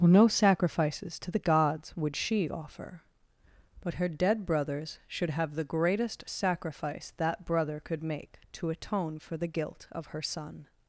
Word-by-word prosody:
No 190 +6 +11
sacrifices 175 -7 +3
to - - -8
the 195 - +1
gods 155 -4 +3
would 150 -3 -2
she 210 -8 +1
offer, 165 +2 -10 0.8
but 175 -3 -3
her 180 +1 0
dead 185 +6 +1
brothers 150 -1 -1
should 175 -3 -2
have 155 -1 -2
the 160 - -1
greatest 180 +10 +1
sacrifice 165 -5 -3
that 165 +2 -1
brother 155 -3 0
could 160 -2 -4
make 155 -2 -6
to 170 -3 -4
atone 160 -2 -3
for 165 - -8
the 170 +2 -2
guilt 160 -2 -5
of 165 -2 -8
her 155 - -7
son. 150 -2 -6
165 Hz, 160 wpm, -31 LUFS, 155-180 Hz, 0.8 s, No